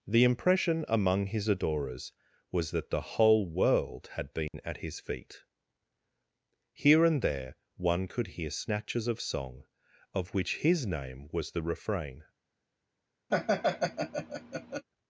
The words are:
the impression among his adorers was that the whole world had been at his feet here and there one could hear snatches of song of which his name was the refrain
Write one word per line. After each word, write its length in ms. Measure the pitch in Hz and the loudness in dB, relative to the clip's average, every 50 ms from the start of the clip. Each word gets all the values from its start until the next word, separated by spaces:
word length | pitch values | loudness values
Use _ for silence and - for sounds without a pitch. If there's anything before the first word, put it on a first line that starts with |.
| _ | _
the 160 | - 104 117 123 | 4 4 6 6
impression 600 | 123 123 - - 180 185 185 - 175 160 165 - | 6 4 4 2 2 2 4 2 0 0 0 0
among 400 | - - 110 98 92 92 101 101 | 0 2 4 4 4 4 2 2
his 200 | 95 107 110 101 | 0 -2 -2 2
adorers 640 | 110 101 90 90 80 78 76 71 65 64 64 - - _ _ _ _ _ _ _ _ | 2 2 2 2 0 0 0 -2 -4 -6 -8 -12 -14 _ _ _ _ _ _ _ _
was 200 | - 87 82 - | -2 -2 0 0
that 200 | - 82 73 _ | -2 -4 -2 _
the 120 | - 76 | -2 -2
whole 440 | 73 - - - 113 110 110 110 101 | -2 -4 2 4 6 6 6 4 2
world 640 | 85 80 87 101 127 127 95 73 67 64 64 - - - | -2 0 2 2 4 4 2 0 -2 -8 -14 -14 -10 -8
had 200 | - 73 71 _ | -8 -8 -6 _
been 260 | 80 78 76 - - - | -4 -4 -4 -6 -8 -8
at 140 | 85 82 - | -8 -8 -6
his 200 | - 80 - - | -8 -8 -8 -8
feet 460 | - - 71 64 - _ - - _ _ _ _ _ _ _ _ _ _ _ _ _ _ _ _ _ _ _ _ _ _ _ _ _ _ | -6 -6 -6 -6 -8 _ -20 -20 _ _ _ _ _ _ _ _ _ _ _ _ _ _ _ _ _ _ _ _ _ _ _ _ _ _
here 320 | _ - - 147 151 160 165 | _ 2 6 6 6 8 6
and 180 | 165 160 139 | 4 2 2
there 340 | 101 80 71 67 65 65 - _ _ _ _ | 0 0 -2 -2 -6 -8 -12 _ _ _ _
one 320 | - 90 87 87 90 92 90 | -2 2 2 2 2 0 -2
could 200 | - - 117 95 | -4 -4 -4 -4
hear 220 | - - 80 73 | -4 -6 -6 -6
snatches 580 | - - - - 107 107 - - - 123 107 120 | -6 -6 -4 -4 -4 -4 -4 -4 -6 -4 -2 -2
of 120 | 113 - | -4 -4
song 440 | - - - 73 67 65 62 64 67 _ _ _ _ _ _ _ _ _ | -6 -6 -4 -4 -6 -6 -10 -14 -20 _ _ _ _ _ _ _ _ _
of 220 | _ 95 90 - - | _ -4 -4 0 -2
which 240 | 98 90 - - - | -2 -2 -2 -4 0
his 280 | - 156 180 165 135 | 2 2 2 2 0
name 420 | 101 85 73 67 65 65 67 71 76 | -2 -2 -4 -4 -6 -10 -12 -12 -4
was 200 | - 85 78 - | -4 -4 -4 -2
the 100 | - 85 | -4 -2
refrain 640 | 80 85 80 - - - 104 90 76 71 65 73 - _ _ _ _ _ _ _ _ _ _ _ _ _ _ _ _ _ _ _ _ _ 214 170 - - 202 165 - 202 160 - - - - - 147 - - 156 151 - - - - 120 127 131 - - - 147 _ _ _ _ _ | -2 -2 -2 -2 -2 -2 -2 -2 -2 -6 -10 -14 -20 _ _ _ _ _ _ _ _ _ _ _ _ _ _ _ _ _ _ _ _ _ -2 -2 0 0 -2 2 2 -2 0 0 -4 -4 -2 -6 -8 -6 -6 -8 -8 -8 -12 -14 -12 -10 -12 -12 -10 -8 -10 -10 _ _ _ _ _